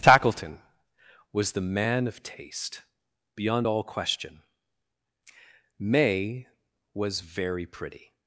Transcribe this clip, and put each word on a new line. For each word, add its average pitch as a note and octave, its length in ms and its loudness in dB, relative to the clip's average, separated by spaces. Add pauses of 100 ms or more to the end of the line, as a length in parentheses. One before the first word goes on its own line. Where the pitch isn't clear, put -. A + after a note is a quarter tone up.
Tackleton A#2 560 6 (720)
was G#2 200 0
the G2+ 100 -4
man A2 460 0
of - 160 -10
taste, - 580 -14 (540)
beyond A2+ 320 0
all A2 180 0
question. D#2 560 -6 (1400)
May A2 720 0 (460)
was G2+ 260 -4
very F2+ 480 -6
pretty. - 460 -14 (140)